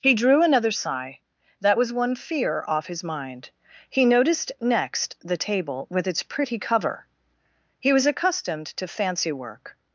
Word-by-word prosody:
He 270 -2 +7
drew 260 +7 +5
another 255 -9 +4
sigh. 130 -9 -4 0.4
That 205 +2 +4
was 240 0 +1
one 245 +1 0
fear 255 - -2
off 155 +1 -2
his 175 0 -6
mind. 135 -7 -8 0.4
He 265 - +3
noticed 250 +7 +4
next 235 0 0
the 175 0 -3
table 155 -8 -3
with 185 +1 -1
its 180 -3 -1
pretty 250 -6 -4
cover. 230 +1 -1 0.7
He 275 +2 +3
was 270 +1 +5
accustomed 290 - 0
to 185 - -5
fancy 180 -4 -1
work. 125 -6 -11
210 Hz, 155 wpm, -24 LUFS, 160-255 Hz, 0.7 s, He